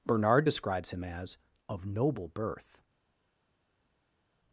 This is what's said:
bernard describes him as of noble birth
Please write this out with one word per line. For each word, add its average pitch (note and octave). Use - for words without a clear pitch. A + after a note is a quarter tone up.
bernard A#2
describes F#2+
him F2+
as F2+
of F2+
noble G#2+
birth -